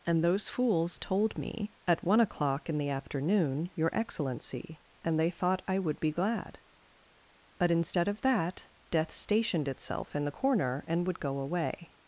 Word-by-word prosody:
And 165 -1 +3
those 180 +4 +4
fools 175 -9 +2
told 210 +3 0
me: 210 -1 -4 0.2
'At 175 -2 +3
one 205 +6 +5
o'clock 150 -9 +1
in 155 - 0
the 145 -1 -1
afternoon, 145 +3 0
your 165 -1 +2
Excellency!' 155 - -4 0.2
and 160 -1 +1
they 160 +1 +3
thought 180 +1 0
I 190 0 +1
would 160 -6 -2
be 155 - +1
glad. 195 +8 -2 1.0
But 175 -2 +3
instead 170 +2 +2
of 205 +1 -2
that 210 -10 +1 0.2
Death 160 -1 +1
stationed 210 -9 +1
itself 135 +2 -5
in 145 0 0
the 145 - -1
corner 145 - +1
and 170 +2 +1
would 185 -2 -2
go 140 -1 -2
away. 170 +4 -3
170 Hz, 170 wpm, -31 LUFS, 150-195 Hz, 1.0 s, one